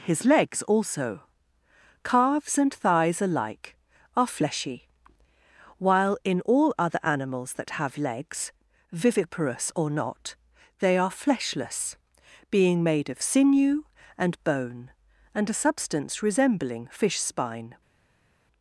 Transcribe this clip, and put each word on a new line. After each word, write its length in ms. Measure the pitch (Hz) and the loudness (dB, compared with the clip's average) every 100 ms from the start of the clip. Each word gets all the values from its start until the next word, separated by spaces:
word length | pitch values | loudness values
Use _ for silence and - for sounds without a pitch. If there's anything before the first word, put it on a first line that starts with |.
His 220 | - 160 | -2 0
legs 380 | 240 294 170 - | 4 4 4 -4
also, 600 | - 214 202 165 123 95 _ _ _ _ _ _ _ _ | 0 0 0 -4 -6 -6 _ _ _ _ _ _ _ _
calves 540 | - 247 254 294 - - | 0 2 4 0 0 0
and 160 | 277 | 0
thighs 480 | - 202 170 165 170 | 2 2 4 2 0
alike, 560 | 196 151 110 - - _ _ _ _ | 0 0 -2 -8 -18 _ _ _ _
are 120 | - - | -2 -2
fleshy; 600 | - 151 - - 160 _ _ _ _ _ _ _ _ - _ | 0 -4 -2 -8 -10 _ _ _ _ _ _ _ _ -20 _
while 400 | 190 185 196 - | 2 4 2 0
in 180 | 196 180 | 0 0
all 320 | - 262 311 - | 2 4 4 2
other 220 | 170 - | -2 0
animals 500 | 160 143 135 127 123 | -2 -2 -2 -6 -8
that 180 | - - | -10 -8
have 260 | - 143 147 | -6 -6 -4
legs, 540 | 147 117 147 - - _ _ _ _ | -6 -6 -10 -10 -10 _ _ _ _
viviparous 800 | 170 240 214 170 - 147 113 - | 0 2 2 -2 -4 -4 -2 -6
or 140 | - 151 | -4 -2
not, 460 | 151 117 - - - _ _ _ _ | -2 -4 -8 -16 -18 _ _ _ _
they 180 | 190 185 | 0 2
are 140 | 185 | 0
fleshless, 880 | - - 240 - 151 117 - - - _ _ _ - _ | -2 -2 -2 -2 -6 -6 -8 -8 -10 _ _ _ -20 _
being 320 | 202 185 175 | 2 4 4
made 260 | 170 156 143 | 2 2 -2
of 120 | - | -6
sinew 640 | - 269 277 277 277 285 - _ - - | 0 4 6 6 4 0 -6 _ -20 -2
and 260 | 180 - | -2 0
bone 480 | - 139 123 120 127 _ _ _ _ | -2 -2 -4 -10 -16 _ _ _ _
and 160 | 208 214 | -4 -2
a 40 | |
substance 720 | 214 294 - - 156 135 - | 2 0 0 -4 -4 -4 -4
resembling 640 | 214 202 269 190 131 117 120 | -2 2 2 2 -4 -8 -12
fish 320 | - 208 - | -2 -2 0
spine. 560 | - - 123 113 113 - _ _ _ _ _ _ _ _ | -4 -4 -4 -6 -14 -20 _ _ _ _ _ _ _ _